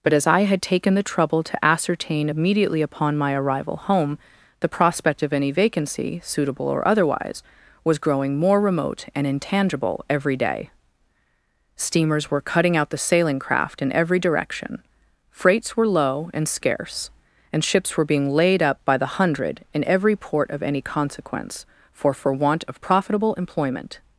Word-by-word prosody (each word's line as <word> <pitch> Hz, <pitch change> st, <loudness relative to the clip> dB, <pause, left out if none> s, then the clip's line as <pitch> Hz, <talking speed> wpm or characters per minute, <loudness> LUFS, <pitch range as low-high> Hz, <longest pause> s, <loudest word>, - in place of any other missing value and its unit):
But 155 Hz, -, +3 dB
as 145 Hz, +1 st, +3 dB
I 160 Hz, +4 st, +6 dB
had 195 Hz, -2 st, +2 dB
taken 190 Hz, +1 st, +2 dB
the 200 Hz, -, +2 dB
trouble 160 Hz, -3 st, +1 dB
to 160 Hz, -, -4 dB
ascertain 155 Hz, -1 st, +1 dB
immediately 165 Hz, +2 st, +1 dB
upon 150 Hz, 0 st, -1 dB
my 140 Hz, -1 st, 0 dB
arrival 135 Hz, 0 st, -2 dB
home 155 Hz, -7 st, 0 dB, 0.4 s
the 170 Hz, -, +1 dB
prospect 165 Hz, -4 st, +1 dB
of 150 Hz, -1 st, -1 dB
any 140 Hz, -1 st, 0 dB
vacancy, 175 Hz, -3 st, -1 dB
suitable 140 Hz, -, -3 dB
or 70 Hz, -, -2 dB
otherwise, -, -, +1 dB, 0.4 s
was 160 Hz, -2 st, +2 dB
growing 140 Hz, -2 st, -1 dB
more 195 Hz, +5 st, +4 dB
remote 185 Hz, -8 st, -1 dB
and 140 Hz, 0 st, -1 dB
intangible 145 Hz, +3 st, -1 dB
every 140 Hz, -1 st, 0 dB
day; 120 Hz, -, -3 dB, 1.1 s
steamers 155 Hz, -2 st, 0 dB
were 145 Hz, -, 0 dB
cutting 170 Hz, +3 st, +2 dB
out 150 Hz, +1 st, 0 dB
the 155 Hz, -, -3 dB
sailing 165 Hz, -6 st, +3 dB
craft -, -, -2 dB
in 135 Hz, -1 st, -1 dB
every 175 Hz, +2 st, +2 dB
direction; 175 Hz, -5 st, -2 dB, 0.5 s
freights 195 Hz, +6 st, +2 dB
were 225 Hz, -1 st, +3 dB
low 155 Hz, -3 st, 0 dB
and 155 Hz, 0 st, -2 dB
scarce; -, -, -3 dB, 0.4 s
and 155 Hz, -, 0 dB
ships 190 Hz, +1 st, +1 dB
were 160 Hz, -, +3 dB
being 140 Hz, -2 st, +1 dB
laid 175 Hz, +4 st, +4 dB
up 140 Hz, -3 st, +2 dB
by 135 Hz, -, +4 dB
the 130 Hz, 0 st, -3 dB
hundred, 160 Hz, -8 st, -1 dB
in 150 Hz, -1 st, 0 dB
every 205 Hz, +4 st, +3 dB
port 150 Hz, -6 st, -2 dB
of 145 Hz, -, -6 dB
any 140 Hz, -1 st, -2 dB
consequence, 145 Hz, +1 st, -6 dB, 0.3 s
for 140 Hz, -1 st, 0 dB
for 140 Hz, 0 st, -1 dB
want 145 Hz, +4 st, +1 dB
of -, -, -13 dB
profitable 210 Hz, +3 st, +1 dB
employment. 165 Hz, -7 st, -5 dB
155 Hz, 165 wpm, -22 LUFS, 145-180 Hz, 1.1 s, I